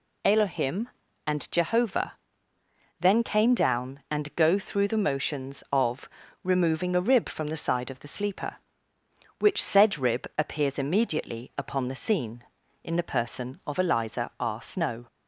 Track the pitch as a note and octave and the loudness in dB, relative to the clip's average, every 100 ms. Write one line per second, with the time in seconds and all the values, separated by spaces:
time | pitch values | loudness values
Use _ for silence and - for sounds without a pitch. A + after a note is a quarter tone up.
0 | _ _ G3 G#3+ G3+ - C3+ F3 A#3+ _ | _ _ 2 4 2 0 -2 -2 -6 _
1 | _ _ - D3+ - - D#3+ A3+ A3+ - | _ _ -4 -2 0 0 2 2 2 -2
2 | - - _ _ _ _ _ _ _ _ | -4 -8 _ _ _ _ _ _ _ _
3 | F3 A3+ A#3 G#3+ A3+ A#3+ D3 A#2+ B2+ C#3 | 2 2 2 2 4 4 2 0 -4 -10
4 | _ D3+ C#3+ - D#3+ G3 - G3+ G3+ A3 | _ -4 -4 2 2 2 0 -2 0 2
5 | F3 C#3 - C#3+ C3 C#3 - C3+ B2 B2 | 0 0 -4 -4 -6 -10 -2 0 0 -2
6 | - - - _ F3+ F#3 E3+ D#3 F3+ F3+ | -14 -20 -20 _ 0 2 2 0 0 0
7 | F#3 B3+ - - D3+ D#3 - B2+ B2+ C3 | 2 2 0 -6 -4 -2 -2 -2 -4 -10
8 | D3+ - G#3 - - - _ _ _ _ | -8 -4 -4 -4 -8 -8 _ _ _ _
9 | _ _ _ _ G#3 - - G3 G#3+ D#3+ | _ _ _ _ 2 2 4 6 6 4
10 | B2 A#2+ - - D3+ - C#3+ C#3+ C#3 F#3+ | 0 0 -4 -4 -4 0 0 0 0 0
11 | A#3 D3+ - A#2 B2+ - - C#3+ B2+ C3+ | 0 -2 -4 -8 -6 -8 -4 -4 -2 -2
12 | - F#3+ A2+ A#2+ - _ _ _ - E3+ | 0 0 0 -8 -16 _ _ _ -4 -2
13 | - C3 A#2+ - B2 C3+ - C#3+ F#3 A#2+ | 0 -2 0 -4 -6 -6 -6 -2 0 0
14 | A2+ - B2 _ A#2+ A2 - - D3+ A#2 | 0 -4 -6 _ -4 -4 -4 -2 -2 -4
15 | A#2+ _ | -12 _